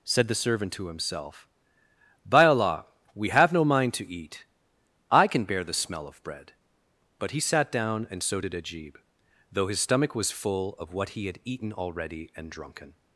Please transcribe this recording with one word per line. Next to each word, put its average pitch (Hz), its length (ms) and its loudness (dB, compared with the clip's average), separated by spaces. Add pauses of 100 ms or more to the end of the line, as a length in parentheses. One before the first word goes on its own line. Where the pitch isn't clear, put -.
Said 120 240 2
the 113 80 0
servant 107 380 -2
to 95 140 -8
himself, 82 600 -10 (760)
"By 143 200 10
Allah, 107 420 4 (280)
we 101 160 -2
have 156 220 6
no 170 120 4
mind 131 300 4
to 98 120 -8
eat: 87 400 -14 (640)
I 170 160 6
can 127 180 -2
bear 92 200 -4
the 82 80 -8
smell 78 340 -6
of - 160 -18
bread;" 71 320 -16 (640)
but 101 140 -6
he 147 80 -4
sat 151 320 0
down 110 380 -2
and 90 120 -8
so 98 180 -2
did 92 140 -6
Ajib, 82 440 -10 (540)
though 98 180 -2
his 101 120 -2
stomach 139 340 0
was 107 160 -2
full 98 440 -4
of 87 180 -12
what 95 180 -4
he 104 160 -8
had 90 180 -8
eaten 110 280 -8
already 82 600 -8
and 80 160 -12
drunken. 73 460 -16 (180)